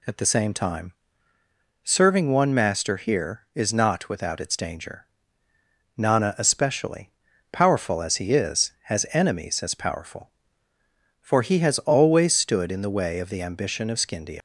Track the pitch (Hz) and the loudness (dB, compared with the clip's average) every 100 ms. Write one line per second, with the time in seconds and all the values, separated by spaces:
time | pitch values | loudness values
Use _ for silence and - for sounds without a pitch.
0 | - - 98 120 107 98 95 82 87 _ | -10 -4 0 2 0 -2 -4 -4 -10 _
1 | _ _ _ _ _ _ _ _ - - | _ _ _ _ _ _ _ _ -4 4
2 | 190 190 151 135 139 131 107 101 - 95 | 4 4 2 2 4 4 2 0 -4 -4
3 | - 98 80 104 _ - 104 113 110 90 | 0 -2 -2 -10 _ -4 -2 2 2 0
4 | - 101 90 82 - - 85 82 - - | -6 -6 -6 -6 -6 -6 -6 -8 -12 -16
5 | _ _ _ _ _ _ _ _ _ - | _ _ _ _ _ _ _ _ _ -2
6 | 110 110 104 - 104 - 139 - - - | 4 4 2 0 -2 0 -2 -2 -8 -10
7 | - _ _ _ _ - 180 151 - 82 | -16 _ _ _ _ 2 4 4 0 -4
8 | 85 - 95 139 85 71 - _ - 107 | -2 -4 0 0 0 -2 -4 _ -4 -4
9 | - 151 180 87 76 - 85 - - 73 | -2 0 0 -2 -6 -6 -6 -4 -4 -6
10 | - - - _ _ _ _ _ _ _ | -12 -16 -18 _ _ _ _ _ _ _
11 | _ _ - 135 113 185 160 - - 131 | _ _ 2 2 4 2 2 0 2 6
12 | 156 165 170 - - 104 87 95 101 101 | 6 6 4 0 0 -2 -2 -4 -2 -2
13 | 87 87 90 98 87 87 98 - 110 113 | -2 -4 -6 -6 -8 -6 -8 -6 -6 -4
14 | - 85 78 78 | -6 -8 -10 -12